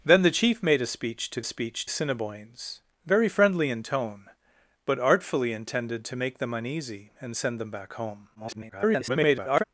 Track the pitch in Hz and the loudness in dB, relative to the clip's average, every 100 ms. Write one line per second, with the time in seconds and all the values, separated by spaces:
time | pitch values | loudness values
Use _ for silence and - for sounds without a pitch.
0 | - 185 175 - 233 226 170 143 120 - | 8 8 8 4 2 2 2 2 2 -4
1 | 120 113 - - - - 117 - - - | -8 -8 -8 -6 -8 -6 -6 -6 -8 -4
2 | 147 123 107 104 107 120 - - _ _ | -2 -2 -4 -8 -18 -16 -16 -16 _ _
3 | 156 202 226 - 202 180 147 113 113 139 | 0 2 2 4 4 4 0 -2 -4 -4
4 | 117 101 98 _ _ _ _ _ - 135 | -4 -8 -20 _ _ _ _ _ -2 2
5 | 127 180 - 147 120 110 110 123 117 117 | 6 4 4 -2 -2 -4 -4 -4 -4 -6
6 | 110 127 127 127 123 117 117 156 131 101 | -6 -4 -6 -4 -4 -4 -4 -6 -8 -12
7 | 107 _ 127 113 127 117 110 104 95 - | -16 _ -10 -4 -4 -4 -8 -8 -12 -8
8 | 113 104 101 - 107 107 110 98 214 196 | -8 -8 -20 -14 -12 -12 -14 -2 0 0
9 | 120 131 151 123 98 143 214 | 0 2 2 2 0 0 2